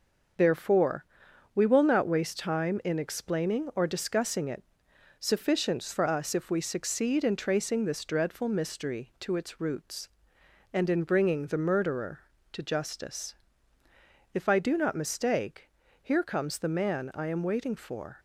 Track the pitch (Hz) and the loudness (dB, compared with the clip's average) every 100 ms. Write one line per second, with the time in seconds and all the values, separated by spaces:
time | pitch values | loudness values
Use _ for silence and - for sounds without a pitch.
0 | _ _ _ - 170 160 - 196 151 - | _ _ _ 4 4 4 4 4 4 0
1 | _ _ - - _ - 214 262 302 220 | _ _ -20 -20 _ 2 6 6 6 4
2 | - 165 160 - 185 160 165 196 180 160 | 4 0 0 -4 -2 0 0 0 0 -2
3 | 151 - - 165 175 226 311 - 175 180 | -2 -8 -4 0 0 -2 -2 -2 0 -2
4 | - 214 240 - 139 - _ _ _ _ | -2 -2 0 -4 -4 -6 _ _ _ _
5 | - _ - 208 - 311 - 156 - - | -20 _ -2 0 2 0 0 -2 -4 0
6 | 160 156 147 175 - 165 - 165 - - | 0 0 -2 -4 -2 -4 -2 -6 -6 -2
7 | 233 285 277 196 - 196 - 233 202 147 | 0 0 0 -2 0 0 0 -2 -2 -4
8 | - 156 170 - 240 196 156 - 143 117 | -2 -2 -2 -2 -2 -2 -4 -6 -6 -6
9 | 127 _ - 175 - - 160 139 _ - | -8 _ -4 -4 -4 -6 -4 -4 _ -14
10 | - _ _ _ _ _ _ 185 180 175 | -14 _ _ _ _ _ _ -2 2 2
11 | 160 185 196 151 147 156 160 190 180 131 | 4 4 4 2 -2 -2 2 2 2 -2
12 | 104 - _ _ _ - 147 156 151 - | -6 -10 _ _ _ -12 -4 -4 -4 -10
13 | - - - - _ _ _ _ _ _ | -10 -10 -12 -16 _ _ _ _ _ _
14 | _ _ _ 180 - 196 214 330 302 165 | _ _ _ -4 2 2 4 2 0 0
15 | 151 - 240 185 104 - _ _ _ _ | -4 -2 0 0 -2 -10 _ _ _ _
16 | - 302 359 170 143 - 165 165 202 147 | 0 0 0 -4 -4 -4 -2 0 0 -2
17 | 131 - 156 165 175 220 254 220 - 120 | -6 -6 -4 -2 -2 -2 -2 -6 -8 -10
18 | 80 - | -10 -12